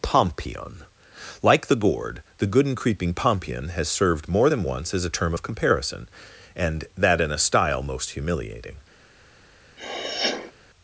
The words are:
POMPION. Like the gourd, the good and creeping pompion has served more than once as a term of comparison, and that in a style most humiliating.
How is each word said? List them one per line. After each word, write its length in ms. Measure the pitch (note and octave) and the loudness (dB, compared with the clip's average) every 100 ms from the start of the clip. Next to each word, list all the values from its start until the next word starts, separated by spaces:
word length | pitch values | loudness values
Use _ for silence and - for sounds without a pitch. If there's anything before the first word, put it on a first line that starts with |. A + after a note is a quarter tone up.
POMPION. 800 | - C#3 F#2+ - - - - - - _ _ - - - | 4 4 4 -2 -8 -8 -12 -16 -20 _ _ -18 -18 0
Like 260 | G#2+ D3+ - | 4 4 4
the 80 | |
gourd, 480 | B2+ G2+ A#1 A1+ - - _ | 4 4 2 -4 -10 -16 _
the 100 | G#2+ | 2
good 180 | A#2+ | 4
and 100 | C#3 | 2
creeping 380 | B2 B2 F#2+ F2 | 0 0 0 -2
pompion 560 | F2 C3 G2 - A#1+ D2+ | 2 2 0 -2 -6 -6
has 200 | E2+ D#2 | -4 -2
served 380 | - F#2+ D#2 - | 2 2 2 0
more 220 | F#2+ C#3 | 4 4
than 160 | C3+ | 4
once 320 | C#2+ B1+ D#2+ | -2 -4 -4
as 100 | F#2+ | -2
a 60 | F2 | -2
term 240 | - E2+ | -2 -2
of 100 | E2 | -2
comparison, 680 | - A2+ D#3 C2+ - G1+ A1+ - - - - | -6 -2 2 2 0 -10 -14 -18 -20 -20 -16
and 300 | - E2+ D#2+ - | -4 -2 -2 -6
that 260 | - F#2+ E2+ | 2 4 4
in 100 | D#2 | 2
a 80 | D2+ | 0
style 440 | - A#2 E2 C2 | 2 2 2 0
most 280 | C#2 C2 - | -4 -6 -6
humiliating. 680 | - D2 D#2+ A1 A1 B1 C2 _ _ - _ - - - _ - - - B3+ - - - - - - - _ | -6 -2 -2 -4 -12 -14 -16 _ _ -20 _ -20 -20 -20 _ -20 -18 -12 -10 -8 -2 -2 -2 -8 -18 -20 _